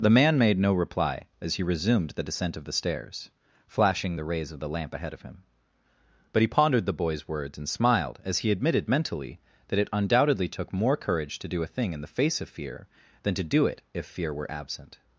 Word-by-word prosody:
The 110 Hz, +3 st, +8 dB
man 150 Hz, +1 st, +6 dB
made 110 Hz, -5 st, +6 dB
no 100 Hz, +1 st, +4 dB
reply 90 Hz, -2 st, -1 dB
as 85 Hz, 0 st, -1 dB
he 95 Hz, -, -2 dB
resumed 90 Hz, +1 st, +1 dB
the -, -, -4 dB
descent 90 Hz, -3 st, -3 dB
of 75 Hz, -, -11 dB
the -, -, -9 dB
stairs, -, -, -3 dB, 0.4 s
flashing 90 Hz, -3 st, +2 dB
the 80 Hz, -, -5 dB
rays 80 Hz, -2 st, -3 dB
of -, -, -12 dB
the 75 Hz, -, -6 dB
lamp 80 Hz, 0 st, -5 dB
ahead -, -, -6 dB
of -, -, -13 dB
him; -, -, -16 dB, 0.9 s
but -, -, +4 dB
he 110 Hz, -, +5 dB
pondered 145 Hz, -2 st, +4 dB
the 95 Hz, -4 st, -2 dB
boy's 80 Hz, -2 st, -2 dB
words 75 Hz, -2 st, -5 dB
and 75 Hz, -1 st, -7 dB
smiled 120 Hz, +7 st, +2 dB
as 95 Hz, -2 st, +1 dB
he 110 Hz, -, 0 dB
admitted 125 Hz, -, +1 dB
mentally 115 Hz, -, -1 dB, 0.3 s
that 95 Hz, -, 0 dB
it 105 Hz, -, +1 dB
undoubtedly 105 Hz, 0 st, +3 dB
took -, -, -7 dB
more 115 Hz, +9 st, +2 dB
courage 75 Hz, -, -2 dB
to -, -, -8 dB
do 85 Hz, -2 st, -2 dB
a 80 Hz, -, -7 dB
thing 120 Hz, -8 st, -1 dB
in 75 Hz, -, -7 dB
the 75 Hz, -, -12 dB
face 155 Hz, +5 st, +2 dB
of -, -, -7 dB
fear -, -, -10 dB, 0.4 s
than 100 Hz, -, +1 dB
to 95 Hz, -, -2 dB
do 80 Hz, -, +4 dB
it -, -, -5 dB
if -, -, -6 dB
fear 80 Hz, -4 st, -4 dB
were 75 Hz, 0 st, -6 dB
absent. 75 Hz, -2 st, -9 dB
95 Hz, 225 wpm, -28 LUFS, 80-115 Hz, 0.9 s, The